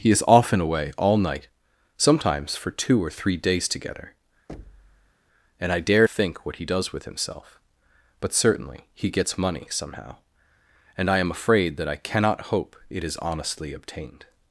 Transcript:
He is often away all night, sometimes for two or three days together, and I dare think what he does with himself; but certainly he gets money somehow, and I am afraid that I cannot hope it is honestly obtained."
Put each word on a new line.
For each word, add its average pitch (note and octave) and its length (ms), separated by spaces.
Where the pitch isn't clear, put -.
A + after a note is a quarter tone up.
He A2+ 80
is G2+ 180
often A#2 320
away D#2 380
all G2+ 220
night, D2+ 280
sometimes F2+ 600
for - 160
two A#2+ 320
or D#2 80
three F#2 260
days F2+ 300
together, - 480
and F2 140
I E2+ 80
dare G#2+ 280
think - 380
what D2+ 100
he - 80
does F#2 300
with D2+ 120
himself; - 540
but G2 120
certainly - 600
he G2+ 160
gets - 260
money F2+ 340
somehow, - 480
and F#2+ 140
I F#2+ 80
am F2 140
afraid F2+ 460
that D2+ 100
I D2+ 80
cannot - 560
hope G2 240
it F#2 120
is D#2+ 140
honestly D#2+ 580
obtained." - 520